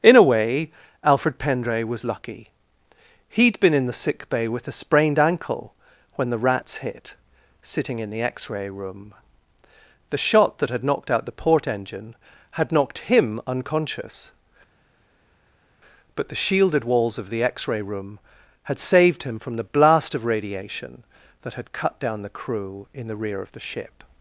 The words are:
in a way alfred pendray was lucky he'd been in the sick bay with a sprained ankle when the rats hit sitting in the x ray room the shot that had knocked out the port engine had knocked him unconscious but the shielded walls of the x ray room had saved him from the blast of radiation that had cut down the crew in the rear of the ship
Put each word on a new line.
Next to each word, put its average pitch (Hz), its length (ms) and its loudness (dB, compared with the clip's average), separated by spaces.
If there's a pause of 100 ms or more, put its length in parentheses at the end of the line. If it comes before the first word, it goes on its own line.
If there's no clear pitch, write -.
in 240 120 10
a 233 80 12
way 127 480 2 (320)
alfred 143 340 4
pendray 120 460 -2
was 113 200 -6
lucky 113 460 -8 (800)
he'd 233 300 4
been 165 160 6
in 135 100 2
the 123 80 -2
sick - 360 -4
bay 117 180 -2
with 117 200 -6
a - 40 -8
sprained 151 480 2
ankle - 540 0 (420)
when 123 160 -2
the 117 80 -2
rats 127 380 0
hit - 380 -10 (460)
sitting 131 380 -6
in 107 100 -6
the 110 120 -6
x - 280 -6
ray 101 200 -6
room 98 440 -12 (960)
the - 80 -4
shot - 440 2
that 120 100 -2
had 117 160 -4
knocked 143 260 -2
out 117 140 0
the 120 80 -10
port 160 340 0
engine 107 480 -8 (360)
had 160 200 -4
knocked 147 280 0
him 127 460 0
unconscious - 840 -6 (1800)
but - 140 -4
the - 60 -12
shielded 185 500 0
walls 117 320 0
of 98 140 -10
the 113 120 -2
x - 240 -2
ray 110 140 -2
room 101 380 -10 (460)
had 139 140 -4
saved 180 440 4
him 117 160 -6
from 120 180 -8
the 110 100 -6
blast 151 460 4
of 117 120 -6
radiation 104 760 -6 (380)
that - 140 -10
had - 180 -12
cut - 260 -6
down 110 220 -4
the 101 80 -10
crew 98 640 -8
in 117 140 -12
the 110 100 -8
rear 104 240 -4
of 98 120 -12
the 110 60 -16
ship - 440 -12 (180)